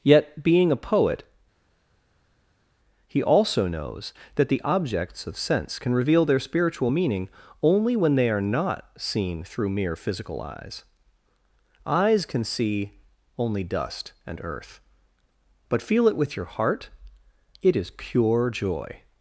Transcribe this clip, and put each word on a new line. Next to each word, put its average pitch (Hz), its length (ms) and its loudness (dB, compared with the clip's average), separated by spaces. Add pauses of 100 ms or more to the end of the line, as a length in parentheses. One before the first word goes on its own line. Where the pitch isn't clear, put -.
Yet, 147 380 6
being 170 300 6
a 127 140 -2
poet, 123 380 2 (1800)
he 139 160 -2
also 156 440 2
knows 76 460 -8 (220)
that 139 140 2
the 139 140 0
objects 131 640 -2
of - 100 -10
sense - 420 -4
can 123 140 -2
reveal 151 320 2
their 135 140 2
spiritual 165 520 -2
meaning 127 400 -2 (320)
only 208 340 2
when 160 200 2
they 123 140 2
are 104 120 0
not 120 440 -2 (120)
seen 87 460 -4
through 101 260 -4
mere 95 260 -2
physical 92 460 -6
eyes: - 420 -14 (1000)
Eyes 190 400 2
can 120 180 -2
see 104 480 -2 (460)
only 110 260 -2
dust 87 480 -6 (140)
and 85 180 -10
earth, 76 360 -10 (880)
But 120 100 2
feel 233 260 2
it 214 120 4
with 147 180 -2
your 95 80 -6
heart, - 460 -4 (720)
it 185 160 4
is 90 140 -4
pure 120 580 0
joy. 87 540 -6 (180)